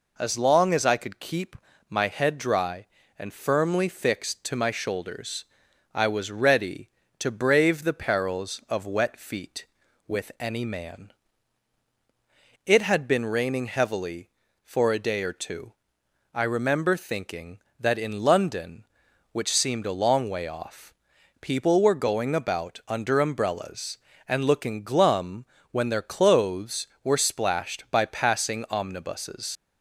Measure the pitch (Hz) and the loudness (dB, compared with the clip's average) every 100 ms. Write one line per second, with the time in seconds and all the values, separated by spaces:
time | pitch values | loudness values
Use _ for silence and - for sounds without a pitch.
0 | _ _ 117 117 127 156 185 165 127 120 | _ _ -6 0 4 6 6 2 2 0
1 | 113 - - 165 185 - _ _ _ 104 | -2 -12 -8 -8 -8 -14 _ _ _ -2
2 | 104 - 143 147 123 101 90 90 104 _ | -2 2 0 0 0 0 0 -8 -16 _
3 | _ - 104 - - 143 165 180 185 - | _ -14 -14 -6 0 2 2 0 -2 0
4 | 123 107 - - - 127 117 - - 92 | 0 0 -6 -10 -8 -2 -2 -2 -6 -6
5 | 90 - - - - _ _ _ _ 110 | -8 -12 -10 -12 -14 _ _ _ _ 0
6 | 110 107 98 104 135 131 95 - - _ | 0 0 -4 2 4 4 2 -8 -16 _
7 | _ _ 135 107 131 147 160 160 160 156 | _ _ -6 0 4 6 6 2 -2 -2
8 | - 98 95 92 98 - _ 110 101 101 | 0 0 0 -4 -6 -12 _ -6 -2 0
9 | 120 - - 104 - - - _ _ _ | 0 -2 -10 -10 -10 -16 -18 _ _ _
10 | - 104 - - 117 113 120 95 82 - | -6 -6 -6 -10 -6 -4 -6 -6 -10 -14
11 | 98 _ _ _ _ _ _ _ _ _ | -20 _ _ _ _ _ _ _ _ _
12 | _ _ _ _ _ _ - 214 202 180 | _ _ _ _ _ _ 4 4 6 0
13 | 131 127 113 113 127 131 123 135 120 104 | 2 0 2 0 0 -2 -4 0 0 0
14 | 90 85 92 _ _ _ _ 135 117 110 | -4 -8 -14 _ _ _ _ 0 2 2
15 | 113 104 92 - - 87 113 _ _ _ | -2 -2 -4 -6 -10 -10 -12 _ _ _
16 | _ _ _ 120 117 117 127 147 160 180 | _ _ _ -4 -2 0 0 0 0 -2
17 | - 104 92 85 85 95 _ _ 117 113 | -4 -6 -6 -12 -12 -18 _ _ -2 0
18 | 110 104 120 185 185 98 85 87 _ _ | -4 0 4 4 4 -4 -10 -18 _ _
19 | _ _ _ 117 113 - 135 117 104 92 | _ _ _ -6 -2 0 0 -2 -4 0
20 | 110 135 117 92 85 80 - - - _ | 2 2 0 -4 -6 -8 -12 -16 -20 _
21 | _ _ _ _ - 131 170 175 208 165 | _ _ _ _ -4 0 4 6 4 4
22 | 120 107 123 160 117 87 85 - - 113 | 0 0 0 -2 -2 -4 -6 -14 -6 -6
23 | 110 135 147 123 101 85 - - - - | 0 2 2 0 -2 -2 -10 -12 -12 -12
24 | _ _ - 131 135 143 127 107 107 143 | _ _ -4 0 2 2 0 -8 -2 4
25 | 185 101 90 101 - _ _ 123 120 110 | 4 4 -2 -12 -16 _ _ -2 -2 -2
26 | - - 190 156 98 92 110 - - _ | -6 2 6 6 4 -4 -8 -10 -10 _
27 | 131 139 - - 104 87 90 - - 117 | -2 0 0 0 0 0 -4 -14 -2 0
28 | 107 - 123 110 - 110 117 107 95 90 | 0 0 2 2 -2 -6 -4 -4 -4 -8
29 | 82 - - - - - _ _ | -10 -10 -12 -10 -12 -12 _ _